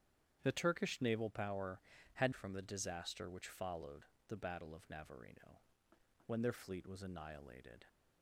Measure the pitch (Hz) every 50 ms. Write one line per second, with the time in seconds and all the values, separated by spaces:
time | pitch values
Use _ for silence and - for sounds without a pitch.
0 | _ _ _ _ _ _ _ _ - 135 - - - 170 170 - 208 - - -
1 | 131 117 110 110 113 107 - - 104 101 101 98 95 92 92 - _ - - -
2 | - - - - 131 131 131 - - 98 95 95 98 - 104 98 - 95 87 85
3 | 87 - - - 95 90 90 92 - - - - 95 92 87 82 76 71 71 73
4 | - - _ _ _ - 117 95 - 90 87 85 - 78 80 78 - - 80 78
5 | 78 - 69 64 57 50 - - - - 50 - - - _ _ _ _ - _
6 | _ _ _ _ - - 117 113 117 120 117 - - - 95 90 - - 95 95
7 | 98 92 90 82 76 78 76 71 71 69 60 64 64 64 58 - - - _ _
8 | _ _ _ _